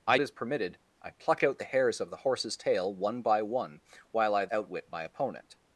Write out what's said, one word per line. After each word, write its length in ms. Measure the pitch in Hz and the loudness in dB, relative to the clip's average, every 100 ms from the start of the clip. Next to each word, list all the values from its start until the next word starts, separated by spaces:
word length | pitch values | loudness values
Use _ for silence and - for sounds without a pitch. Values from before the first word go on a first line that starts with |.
| - | 4
I 80 | 131 | 2
is 100 | 139 | 2
permitted; 480 | - 120 143 92 - _ _ | -4 -6 -2 -4 -6 _ _
I 120 | 90 | -18
pluck 300 | _ - 156 | _ 0 2
out 160 | 147 127 | 2 0
the 60 | |
hairs 360 | - 131 127 104 | -2 2 2 0
of 100 | 90 | -6
the 80 | 90 | -4
horse's 380 | - 120 117 - | -2 -2 -4 -4
tail 380 | 139 104 92 | 0 2 0
one 280 | 95 101 123 | -2 -4 -2
by 200 | 117 107 | 0 0
one; 380 | 107 123 92 76 _ - _ | 0 -4 -6 -12 _ -20 _
while 240 | 113 107 | 0 2
I 120 | 101 95 | 2 2
outwit 340 | 110 92 90 - | -2 -2 -8 -8
my 120 | 85 | -10
opponent." 540 | 82 - 135 73 _ - _ | -10 -4 -6 -6 _ -20 _